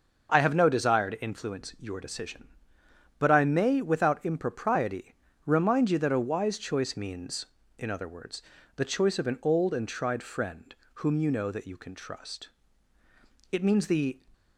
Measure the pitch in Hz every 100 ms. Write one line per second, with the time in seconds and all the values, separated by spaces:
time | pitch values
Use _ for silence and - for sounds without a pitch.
0 | _ _ - 147 143 156 170 127 123 113
1 | 98 110 113 104 113 95 - - 113 95
2 | - - 110 - - - _ _ _ _
3 | _ _ 147 151 143 156 226 277 175 160
4 | 160 151 175 160 123 - 214 233 107 95
5 | - _ _ _ - 156 185 254 233 165
6 | 147 131 120 165 214 202 - 139 131 -
7 | 101 90 90 - - _ _ - 117 95
8 | 90 87 - - - - - - 135 -
9 | 196 190 131 131 151 165 185 147 110 -
10 | 127 123 - - 101 78 - - _ -
11 | 151 151 156 123 101 104 95 92 - 92
12 | - 95 - - - _ _ _ _ _
13 | _ _ _ _ _ 180 196 208 160 165
14 | 135 - _ _ _